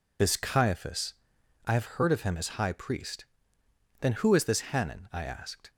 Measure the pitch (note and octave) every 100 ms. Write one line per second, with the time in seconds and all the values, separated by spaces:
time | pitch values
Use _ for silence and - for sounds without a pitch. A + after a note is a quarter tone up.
0 | _ _ G2 - - C3+ A#2 F2 - -
1 | - _ _ _ _ _ - A#2 - -
2 | E3+ D3+ G2+ E2+ - - G2+ E2+ - B2+
3 | - - - _ _ _ _ _ _ _
4 | C3 A2 A3 F#3 - A2 - C#3 A2 G2+
5 | F#2 F2 C#2 - - - -